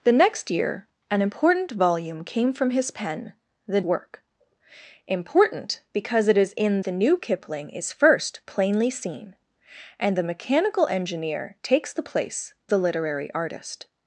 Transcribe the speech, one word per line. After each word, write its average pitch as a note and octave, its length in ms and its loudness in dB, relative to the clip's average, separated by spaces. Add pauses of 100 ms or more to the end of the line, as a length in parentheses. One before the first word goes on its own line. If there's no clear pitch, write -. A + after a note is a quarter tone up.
The A#3+ 80 6
next D#4 380 4
year F3 380 -4 (220)
an G#3 120 2
important E4+ 500 0
volume E3+ 520 0
came A#3+ 300 0
from C4 180 0
his B3+ 200 -2
pen, - 420 -8 (340)
The G3 160 0
Work - 420 -4 (840)
important F#3+ 720 0 (120)
because G#3+ 340 0
it G#3 100 6
is G3 200 4
in G3+ 280 2
the F#3+ 80 -4
new A#3 260 2
Kipling D3+ 520 -6
is - 220 -10
first - 540 2
plainly G#3 440 0
seen, F#3 460 -10 (600)
and G3+ 180 0
the F3+ 60 0
mechanical D4 680 0
engineer D#3+ 760 -4
takes - 300 2
the - 100 -6
place - 520 -6 (140)
the G#3 100 2
literary D#3+ 560 -2
artist. - 520 -8 (200)